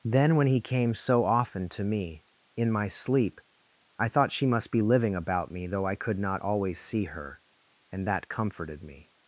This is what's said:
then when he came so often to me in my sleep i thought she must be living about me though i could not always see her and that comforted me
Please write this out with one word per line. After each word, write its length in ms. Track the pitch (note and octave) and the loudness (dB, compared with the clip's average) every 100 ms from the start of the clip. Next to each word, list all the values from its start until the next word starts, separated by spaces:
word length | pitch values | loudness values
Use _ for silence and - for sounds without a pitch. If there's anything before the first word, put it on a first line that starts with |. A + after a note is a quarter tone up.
then 320 | A2+ A#2+ D3 | 2 4 4
when 120 | D#3+ C#3 | 4 4
he 140 | C3 | 2
came 320 | - B2+ A#2+ | 0 0 0
so 320 | A2 - B2 | 0 2 2
often 440 | G2 A#2 A#2+ G2 F2+ | 4 2 0 -6 -6
to 140 | - | -4
me 400 | G2+ G#2+ F2 D#2 _ _ _ - | -2 -2 -4 -10 _ _ _ -2
in 140 | A#2 | 0
my 160 | G#2+ G#2 | 0 -2
sleep 520 | - - C3+ G#2 - _ _ _ _ _ - | -6 0 2 2 -4 _ _ _ _ _ -2
i 100 | A2+ | 0
thought 240 | D3 C3+ | 2 2
she 140 | - | 2
must 260 | C3 A#2 - | 2 2 2
be 100 | A#2 | 0
living 360 | G#2+ B2 A2+ | 4 4 4
about 360 | F#2 E2+ F2+ E2 | -2 -2 -2 -2
me 160 | F2+ F2+ | -8 -4
though 200 | G2 F#2+ | -2 -2
i 80 | |
could 240 | G2 - G2 | -4 -4 -2
not 240 | G2 F#2+ | -2 -2
always 400 | G2 G#2 F#2+ E2+ | -2 0 -2 -4
see 240 | - A2 | -4 -4
her 380 | F#2+ D#2+ C#2+ C2+ _ _ _ _ _ | -4 -8 -12 -16 _ _ _ _ _
and 140 | F#2+ F#2+ | -6 -2
that 200 | F#2+ - | -2 -4
comforted 540 | - G#2+ - D#2 D2+ | -4 -4 -4 -10 -10
me 300 | D2+ C#2 - _ | -14 -18 -20 _